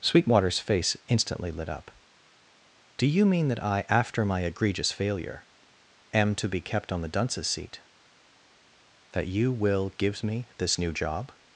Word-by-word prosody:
Sweetwater's 105 - +5
face - - +1
instantly 110 -7 0
lit 80 0 -8
up. - - -10 1.1
"Do - - +2
you 180 +10 +5
mean 175 -6 +4
that 120 -5 -2
I 100 -1 0
after 115 -1 +2
my 95 -2 0
egregious 90 +3 0
failure 100 -3 -4 0.7
am 105 -1 +4
to 105 - -2
be 95 -1 -2
kept 105 +4 -4
on 90 -2 -2
the 80 - -5
dunce's 80 - -1
seat? - - -4 1.3
That - - -3
you 110 +7 +1
will 100 -5 +1
gives 100 +2 -1
me 110 +2 -3
this 90 -1 +2
new 85 -1 -2
job?" 75 - -4
105 Hz, 155 wpm, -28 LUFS, 90-115 Hz, 1.3 s, Sweetwater's